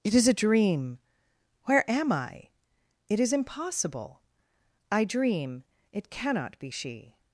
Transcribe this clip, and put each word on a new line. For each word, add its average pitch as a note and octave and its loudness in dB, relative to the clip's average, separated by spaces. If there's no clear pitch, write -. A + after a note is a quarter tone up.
It G#3 2
is B3 8
a B3+ 6
dream! F#3+ 2
Where C4+ 2
am C#4 0
I? - -4
It G#3 0
is B3 2
impossible! C#4 -6
I A3 2
dream, F3 -2
it - -8
cannot G#3+ -4
be C3+ -12
she!" A#2 -12